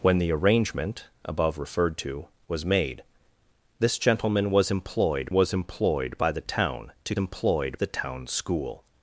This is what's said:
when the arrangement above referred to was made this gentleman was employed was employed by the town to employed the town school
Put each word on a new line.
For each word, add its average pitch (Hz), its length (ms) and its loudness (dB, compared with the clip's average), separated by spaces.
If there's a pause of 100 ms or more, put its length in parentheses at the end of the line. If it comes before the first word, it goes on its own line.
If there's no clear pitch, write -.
when 90 160 6
the 85 140 2
arrangement 98 760 0 (160)
above 80 340 -2
referred 82 400 0
to 69 260 -8 (220)
was 80 180 -4
made 85 400 0 (760)
this 117 180 2
gentleman 104 520 2
was 98 220 4
employed 87 600 -2
was 92 220 4
employed 82 640 -2
by 80 120 2
the 76 120 -6
town 64 500 -4 (120)
to 110 140 -4
employed 85 600 0
the - 100 -2
town 64 380 -8
school 69 580 -4 (180)